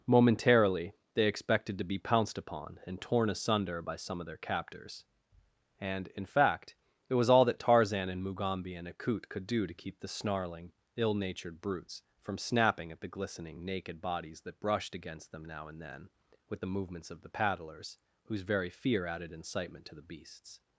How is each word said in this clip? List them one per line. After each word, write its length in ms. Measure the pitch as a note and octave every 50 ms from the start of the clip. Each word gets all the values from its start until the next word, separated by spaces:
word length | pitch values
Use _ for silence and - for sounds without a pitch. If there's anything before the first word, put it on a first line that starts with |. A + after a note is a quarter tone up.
| _
Momentarily 840 | - B2 B2 A#2+ A#2+ A2 - - B2+ A#2+ A#2 G#2+ G2 F#2 E2+ E2+ G2 - _ _ _ _
they 120 | A2+ A2
expected 520 | G#2 G2+ - - - A2+ G#2 - - G2+
to 60 | F#2 G2
be 160 | F2 G2 F#2
pounced 380 | _ - A#2 A2+ G#2+ G2+ -
upon 420 | - - - F2+ D2+ D2 - F2 - -
and 120 | F2+ F#2+ -
torn 300 | - - B2 A#2 A2+ G#2+
asunder 520 | F#2 - - - A2 G#2 G2 F2+ F2 E2+
by 140 | E2 D#2+ E2
some 240 | - - - F#2 F2+
of 60 | E2
their 120 | E2 D#2
captors; 680 | - - - G2+ F2 E2 - - - - - - - - _ _ _ _ _ _ - _ _ _ _ _ _ _ _
and, 280 | G2+ F#2+ F#2+ F#2+ F#2+ - -
in 100 | G#2 G2
fact, 480 | - - C#3+ C#3+ A2 E2 - - - - _ _ _ _ _ _
it 60 | _ C3
was 160 | B2 A#2+ A2+
all 160 | B2+ C3 C3
that 140 | A#2 - -
Tarzan 500 | - - A#2+ A#2 A2+ G2 G#2 G2 F#2 F#2
and 140 | F#2 F#2 F#2+
Mugambi 500 | G2 F#2+ F#2 G2+ F#2+ F#2+ F#2 F2+ F#2 F2+
and 140 | E2+ F2
Akut 420 | F2 E2+ - - B2+ A#2 F#2 - _
could 160 | - G2+ F#2+
do 220 | G2 A#2 A2+ G2+
to 60 | E2+ F2
keep 240 | - - G2 F#2 _
the 80 | -
snarling, 640 | - - - - G#2+ G2+ F#2+ F#2 F2 E2+ E2+ F2 E2+ _ _ _ _ _
ill 160 | A#2+ A#2 A2 G#2
natured 480 | G2+ G2 F#2 F2+ - - F2 E2 D#2+
brutes 400 | - G2+ F#2+ E2 - - - - _ _ _ _
from 200 | _ - G2+ G2
snapping 520 | - - B2 A#2+ A2+ G#2+ - - E2 E2
at 100 | D#2+ -
the 60 | -
glistening, 560 | F2 - F#2 G2 F#2+ - - E2+ D#2+ D2+ F2 F2
naked 380 | F#2 F#2+ F#2 - - E2+ D#2+
bodies 400 | - F2+ F2 E2+ E2 D#2 D#2+ -
that 180 | _ F2+ E2+ _
brushed 360 | - G#2 G#2+ G2 - - -
against 360 | F2+ E2 E2+ D#2+ D#2 - _
them 140 | - D#2+ D#2
now 220 | D#2+ D#2 D2+ D#2
and 120 | D2+ D#2 D#2+
then 300 | D#2+ D2 C2 C#2+ E2 G2 _ _ _ _ _ _ _ _
with 120 | G#2+ -
the 160 | - F#2 F#2+
movements 340 | G2 F#2+ F2 F2+ E2+ D#2+ -
of 120 | E2+ D#2+
the 80 | - F2
paddlers, 680 | - - A2 G2+ F#2+ E2+ E2 D#2 D#2 E2 E2+ - - _ _ _ _ _ _
whose 140 | - A2 G2+
very 280 | F#2 F#2 G#2 G2 F2+ F2+
fear 360 | - - - C3+ A#2+ G2 F2+
added 280 | E2+ E2+ E2+ F2 D#2+ D#2+
incitement 500 | D#2+ E2+ - - G2+ F2+ - - - E2
to 120 | - E2+
the 60 | D2+
beasts. 600 | D2 E2+ E2+ D2 - - - - _ - - - _ _ _